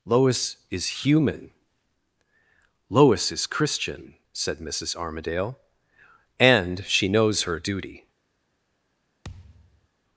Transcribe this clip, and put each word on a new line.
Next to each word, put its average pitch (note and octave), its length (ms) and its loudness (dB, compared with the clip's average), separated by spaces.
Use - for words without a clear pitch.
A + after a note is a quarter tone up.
Lois B2 520 2
is - 340 -8
human." C#3 460 0
"Lois A#2 420 4
is E2 140 -6
Christian," - 720 -6
said - 260 -6
Missus D#2+ 380 -8
Armadale; E2+ 640 -6
"and G2 480 4
she - 240 0
knows G#2+ 360 2
her E2+ 140 -4
duty." F#2+ 500 -8